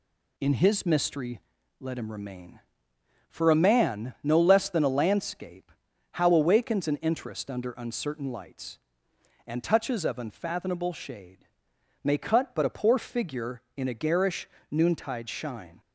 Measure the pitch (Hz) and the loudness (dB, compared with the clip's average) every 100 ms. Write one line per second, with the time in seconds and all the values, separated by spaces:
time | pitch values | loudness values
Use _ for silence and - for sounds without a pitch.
0 | _ _ _ _ 139 123 190 214 175 151 | _ _ _ _ -2 4 2 2 0 0
1 | - 143 123 120 _ _ _ _ 131 123 | 0 -6 -8 -10 _ _ _ _ -8 -6
2 | 110 107 101 92 90 - _ _ _ _ | -6 -6 -8 -10 -16 -20 _ _ _ _
3 | _ _ _ - 165 156 190 247 156 104 | _ _ _ 2 4 6 6 4 2 -2
4 | 120 - 147 160 175 196 - 165 147 131 | -8 -6 2 4 8 6 6 0 2 2
5 | 165 202 - - 85 90 _ _ _ _ | 2 0 -2 -12 -14 -16 _ _ _ _
6 | _ - 175 170 151 220 233 214 160 147 | _ 0 4 4 6 2 2 -2 0 -2
7 | 160 165 113 98 - 123 123 123 120 - | 0 -2 -6 -10 -8 -6 -6 -8 -8 -6
8 | 147 151 139 113 82 - - - _ _ | -6 -6 -8 -8 -12 -16 -18 -18 _ _
9 | _ _ _ _ - 120 - 220 - 233 | _ _ _ _ -8 -8 0 0 2 -2
10 | 151 123 113 - 165 175 185 175 175 165 | -2 -4 -8 -8 -6 -4 -4 -4 -4 -6
11 | - 113 90 98 _ _ _ _ _ _ | -12 -14 -16 -20 _ _ _ _ _ _
12 | 139 143 - 226 277 - 139 - 214 247 | -2 -2 2 2 2 -2 -2 2 2 2
13 | - 240 180 131 117 123 _ - 131 113 | 0 -4 -4 -6 -8 -10 _ -6 -6 -4
14 | 156 175 190 - - _ _ 151 170 170 | 0 0 0 -4 -14 _ _ 0 2 0
15 | - 123 117 - 151 120 85 87 _ | -4 -8 -8 -8 -8 -8 -14 -20 _